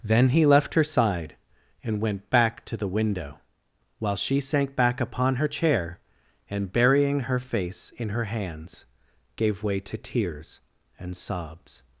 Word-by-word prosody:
Then 115 Hz, +4 st, +5 dB
he 155 Hz, +4 st, +5 dB
left 145 Hz, 0 st, +6 dB
her 160 Hz, -, +5 dB
side, 105 Hz, -, 0 dB, 0.5 s
and 110 Hz, -2 st, -2 dB
went 100 Hz, -2 st, -3 dB
back 115 Hz, -2 st, +3 dB
to 115 Hz, -, -6 dB
the 105 Hz, -, -3 dB
window, 95 Hz, -8 st, -2 dB, 0.6 s
while 105 Hz, -2 st, -1 dB
she 135 Hz, +9 st, +1 dB
sank 140 Hz, 0 st, 0 dB
back 125 Hz, -1 st, +2 dB
upon 125 Hz, +2 st, 0 dB
her 150 Hz, +4 st, +1 dB
chair, 110 Hz, -, 0 dB, 0.5 s
and, 100 Hz, -2 st, -4 dB
burying 140 Hz, +3 st, +4 dB
her 125 Hz, 0 st, -1 dB
face 115 Hz, -8 st, -4 dB
in 115 Hz, -3 st, -4 dB
her 115 Hz, +3 st, -2 dB
hands, 90 Hz, -9 st, -7 dB, 0.5 s
gave 105 Hz, -2 st, -1 dB
way 100 Hz, -2 st, 0 dB
to 95 Hz, +3 st, -8 dB
tears 85 Hz, -, -5 dB, 0.4 s
and 90 Hz, 0 st, -8 dB
sobs. 85 Hz, -6 st, -7 dB
110 Hz, 155 wpm, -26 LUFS, 95-130 Hz, 0.6 s, left